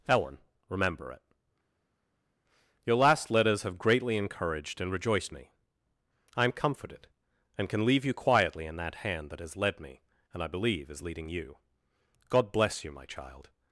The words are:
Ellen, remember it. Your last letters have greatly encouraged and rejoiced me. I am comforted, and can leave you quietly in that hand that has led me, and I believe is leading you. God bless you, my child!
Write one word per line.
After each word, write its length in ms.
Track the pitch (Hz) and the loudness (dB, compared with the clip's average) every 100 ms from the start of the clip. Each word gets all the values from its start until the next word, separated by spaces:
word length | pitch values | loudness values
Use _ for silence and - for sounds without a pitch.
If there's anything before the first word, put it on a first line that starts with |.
| - | 2
Ellen, 320 | 127 67 69 _ _ _ | 2 2 -10 _ _ _
remember 440 | 92 92 78 65 | 0 0 -2 -12
it. 100 | 62 _ _ _ _ _ _ _ _ _ _ _ _ _ _ _ _ - | -14 _ _ _ _ _ _ _ _ _ _ _ _ _ _ _ _ 0
Your 100 | 120 | 6
last 360 | 139 156 - | 6 6 4
letters 320 | 113 110 104 | 4 4 2
have 160 | 101 92 | -2 0
greatly 380 | 110 123 123 110 | 2 4 2 -2
encouraged 640 | 101 - 85 78 73 - | -2 -4 -4 -4 -6 -6
and 120 | 90 | -4
rejoiced 420 | 92 117 101 - | -2 0 0 -2
me. 220 | 67 - _ _ _ _ _ _ _ _ - | -14 -18 _ _ _ _ _ _ _ _ 0
I 80 | |
am 80 | 123 | 2
comforted, 540 | - 151 135 - - - _ _ _ _ - | 2 -2 -2 -10 -16 -20 _ _ _ _ -6
and 120 | 98 | -2
can 160 | 107 | 0
leave 200 | 113 135 | 2 2
you 80 | 131 | 0
quietly 540 | - - 120 87 80 80 | -2 4 4 4 -2 -8
in 100 | 82 | -6
that 200 | 82 - | -8 -6
hand 340 | 107 82 73 | -6 -6 -8
that 100 | - | -10
has 160 | 85 95 | -10 -2
led 220 | 101 - | -2 -2
me, 220 | 76 65 _ _ _ | -16 -18 _ _ _
and 100 | 87 | -8
I 60 | 82 | -6
believe 420 | 90 117 87 71 | -2 0 -2 -6
is 120 | 73 | -10
leading 260 | 85 82 80 | -8 -8 -6
you. 300 | 87 67 - _ _ _ _ _ _ _ | -8 -8 -16 _ _ _ _ _ _ _
God 220 | 127 107 | 2 2
bless 320 | 107 107 - | 2 2 0
you, 80 | 80 | -10
my 140 | 69 | -14
child! 460 | 67 - 65 65 60 _ _ | -14 -14 -14 -18 -20 _ _